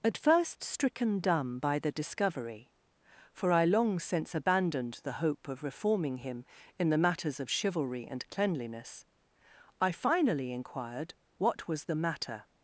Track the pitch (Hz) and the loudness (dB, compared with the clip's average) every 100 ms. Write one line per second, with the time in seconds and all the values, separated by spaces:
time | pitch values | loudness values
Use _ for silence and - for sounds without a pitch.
0 | - - 302 339 330 - - - 269 - | 0 2 4 4 4 -6 -12 -2 -2 0
1 | 233 202 180 165 127 123 143 147 147 139 | 0 2 2 2 0 -2 0 0 -2 -4
2 | 147 - 202 147 117 110 123 _ _ _ | -8 -2 -2 -2 -8 -10 -16 _ _ _
3 | _ - - - 180 170 170 208 233 180 | _ -20 -20 -2 4 6 6 4 4 0
4 | - 170 156 156 185 185 180 143 120 117 | 0 -2 -2 -2 2 4 2 0 -4 -6
5 | 139 123 156 147 - 131 147 - 214 214 | -8 -2 -2 -2 -8 -6 -8 -4 0 0
6 | 151 127 131 120 - - - - 170 156 | 0 -4 -6 -8 -12 -20 -20 0 4 6
7 | 175 175 160 135 131 - 202 180 131 123 | 4 2 -4 -4 -4 -2 0 0 -2 -4
8 | 117 127 - - 202 156 117 113 117 - | -6 -8 -8 -2 0 0 -4 -8 -12 -20
9 | _ _ _ _ _ - - _ 185 170 | _ _ _ _ _ -20 -20 _ 0 2
10 | 254 349 285 147 127 123 123 139 120 123 | 2 4 4 2 -2 -6 -6 -8 -6 -6
11 | 160 - _ _ 208 - - 156 - 156 | -8 -12 _ _ 0 0 -6 -6 -2 -2
12 | 170 - - 110 - _ | -2 -2 -8 -10 -14 _